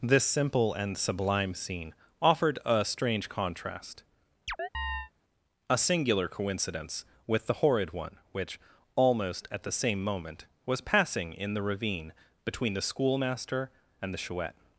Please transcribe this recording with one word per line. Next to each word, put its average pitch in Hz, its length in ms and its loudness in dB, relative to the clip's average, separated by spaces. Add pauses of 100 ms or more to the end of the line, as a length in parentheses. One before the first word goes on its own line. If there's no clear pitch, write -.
This 127 220 6
simple 135 480 2
and 101 240 -2
sublime 98 560 2
scene 85 400 -8 (300)
offered 156 420 6
a 113 180 4
strange 113 460 0
contrast, 92 720 -6 (1700)
a 127 120 2
singular 117 500 2
coincidence 90 760 -4 (200)
with 110 220 0
the 120 80 0
horrid 113 400 4
one 80 220 -8 (160)
which, - 260 -4 (360)
almost 117 560 2
at 104 120 -6
the 98 80 -6
same 101 320 0
moment, 90 420 -4 (220)
was 127 140 -2
passing 104 520 0
in 101 220 -4
the 104 80 0
ravine 98 500 -2 (320)
between 101 300 -2
the 98 80 -2
Schoolmaster 131 880 -2 (320)
and 95 100 -4
the 92 60 -6
Chouette. 87 380 -6 (220)